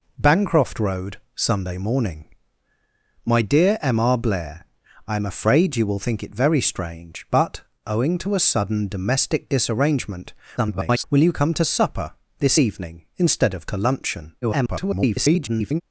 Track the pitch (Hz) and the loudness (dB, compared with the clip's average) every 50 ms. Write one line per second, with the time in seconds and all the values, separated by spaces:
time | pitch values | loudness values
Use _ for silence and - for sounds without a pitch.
0 | _ _ _ - - 143 156 196 208 - - 156 127 - - - 110 98 95 90 | _ _ _ 4 6 6 6 6 2 4 4 4 4 2 0 -2 0 0 0 -2
1 | 92 101 98 - _ _ _ - - - 110 98 92 90 90 92 95 104 123 135 | -4 -6 -8 -12 _ _ _ -4 0 0 0 0 0 -4 -4 -4 -2 0 0 0
2 | 117 92 80 76 76 - - _ _ _ _ _ _ _ _ _ _ _ _ _ | 0 -2 -4 -8 -16 -20 -20 _ _ _ _ _ _ _ _ _ _ _ _ _
3 | _ _ _ _ _ 117 117 117 113 98 139 151 175 190 220 - - 135 117 110 | _ _ _ _ _ 2 2 2 2 4 4 4 4 4 2 0 0 0 2 2
4 | 113 123 127 120 117 117 98 90 80 73 76 80 - _ _ _ _ _ - - | 4 2 2 2 0 0 0 0 -4 -8 -12 -14 -20 _ _ _ _ _ -20 -18
5 | - - 107 104 101 98 - - - 107 120 156 190 175 127 117 110 101 101 98 | -8 -4 -4 -2 -2 -4 -6 0 2 4 4 4 4 2 0 0 0 0 0 -2
6 | - 123 113 104 107 - 92 104 127 151 165 135 - - - - 87 82 82 82 | -2 -4 -4 -4 -6 -10 -2 0 2 2 2 2 0 -2 -4 -4 -6 -6 -8 -12
7 | 85 85 85 - - _ - 131 160 170 - - - _ _ _ _ 113 107 110 | -14 -14 -16 -16 -6 _ 2 2 2 0 -4 -16 -18 _ _ _ _ -2 0 0
8 | 123 156 180 175 - 202 202 185 - - - 113 101 95 107 107 104 95 98 92 | 2 0 0 -2 -2 -2 0 0 0 0 0 0 0 0 0 -2 -2 -2 -4 -4
9 | 92 107 131 131 - - - 143 - _ 139 127 - - 113 110 139 156 151 127 | -2 0 0 0 0 -2 -2 -4 -2 _ -2 -2 0 -2 0 0 0 0 0 -2
10 | - - 98 87 - - - - - - - - 113 104 95 90 87 - 120 - | -2 -6 -10 -10 -12 -16 -20 -20 -20 -12 -4 -4 -2 -2 -2 -4 0 0 0 -2
11 | - - 147 139 156 175 - - 147 160 160 - 165 - - - 220 156 - - | 0 0 2 4 4 4 2 2 -2 0 0 0 -2 -2 2 0 -2 0 -2 -6
12 | 80 78 - _ _ _ _ _ 147 131 - 165 135 107 - - 92 82 82 82 | -8 -8 -12 _ _ _ _ _ 0 2 2 2 2 2 0 -6 -12 -12 -12 -18
13 | _ _ _ - 180 160 - - 127 107 92 87 - - - 95 104 123 135 - | _ _ _ 0 0 0 2 2 0 0 0 -4 -8 -6 -4 -2 0 -2 -2 -2
14 | - - - 92 76 78 _ _ - 113 107 147 123 - - - - 196 95 92 | -6 -8 -8 -8 -12 -14 _ _ -4 -2 0 0 -2 -2 -2 -4 -4 -4 -2 0
15 | - 120 101 - - 147 156 131 143 - 113 113 110 - 147 170 _ _ | 0 0 0 0 2 2 2 0 0 -2 -2 -2 -2 -2 -4 -4 _ _